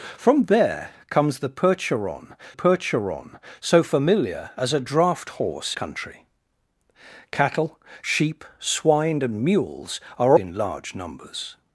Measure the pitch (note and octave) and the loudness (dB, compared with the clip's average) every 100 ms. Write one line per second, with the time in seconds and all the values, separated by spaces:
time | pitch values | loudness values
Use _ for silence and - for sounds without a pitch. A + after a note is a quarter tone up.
0 | - - A3+ D4 - G#3+ C#3 D2 D2 - | -18 0 4 4 4 4 4 0 -10 -18
1 | _ D3 D3 C3 C3 - F#3 F#3 - B2 | _ 2 2 -2 -8 0 0 0 -2 -2
2 | G2 C#2 - - - - F3+ F3+ - B2+ | -4 -8 -14 -20 -20 0 2 2 0 -2
3 | G2 D2 - - - - - E3+ E3 D3+ | -2 -6 -10 -20 -20 -12 4 4 4 0
4 | D3 G#3 A2+ E2 - - B2+ D3 B2 D3 | 2 2 0 -6 -12 -6 -2 -2 0 2
5 | F3+ E3 - - G2 D2 - - E2+ - | 2 0 -10 -6 -6 -4 -8 -8 -8 -10
6 | - - _ _ _ _ _ _ _ _ | -14 -16 _ _ _ _ _ _ _ _
7 | - - _ - C#3+ - D#3+ _ _ - | -20 -20 _ 0 0 0 -4 _ _ -14
8 | - - D#3 - - _ - - D#3+ D3+ | -6 -2 -2 -4 -18 _ -6 0 2 2
9 | D#3+ D3+ C3 G#2+ C#3 G3 F#2+ C#2 C2+ - | 2 0 -2 -2 0 0 0 -8 -12 -14
10 | - - B2 C3+ F#2 F#2 G2+ D2 - F#2+ | -14 0 6 6 4 -4 -4 -4 -10 -12
11 | F2 - - - - - _ | -12 -12 -14 -14 -14 -18 _